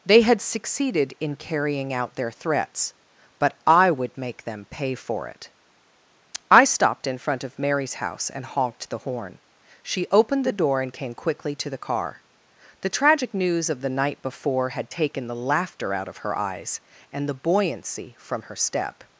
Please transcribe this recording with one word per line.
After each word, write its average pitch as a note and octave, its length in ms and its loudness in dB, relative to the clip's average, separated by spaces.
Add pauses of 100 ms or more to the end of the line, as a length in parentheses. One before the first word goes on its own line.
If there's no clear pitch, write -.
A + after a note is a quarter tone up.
They G#3+ 160 10
had A3 200 4
succeeded G3+ 760 -2
in D3 160 -2
carrying C#3+ 580 -2
out B2 220 -4
their A#2 160 -2
threats, - 640 -2 (440)
but - 300 0
I F3 240 8
would B2+ 260 -4
make B2+ 280 -10
them G#2+ 240 -8
pay C3 260 -4
for F#2+ 320 -6
it. - 240 -16 (1000)
I A3 140 10
stopped - 420 0
in B2+ 140 -4
front C3+ 240 -4
of B2 160 -10
Mary's C#3+ 360 -2
house - 340 -6
and C3 160 -8
honked B2 440 -4
the A#2 100 -6
horn. A2 400 -8 (440)
She - 280 -4
opened B3 320 4
the B3+ 80 0
door D3 300 0
and C3 100 -4
came B2 220 -8
quickly D3 420 -4
to - 140 -6
the C3 80 -6
car. F#2 460 -4 (580)
The F#3+ 80 -2
tragic D4 440 2
news F3 360 0
of C3+ 120 -2
the C3 80 -2
night C3+ 340 -2
before C3 460 -2
had B2+ 240 -6
taken C#3+ 400 -2
the A#2+ 80 -6
laughter B2+ 580 -2
out F#2+ 140 -4
of F2+ 100 -14
her - 180 -4
eyes F#2+ 440 -6 (300)
and C#3+ 160 -4
the C#3+ 80 -4
buoyancy C3+ 840 -2
from A#2 240 -6
her G#2 140 -16
step. - 480 -4 (160)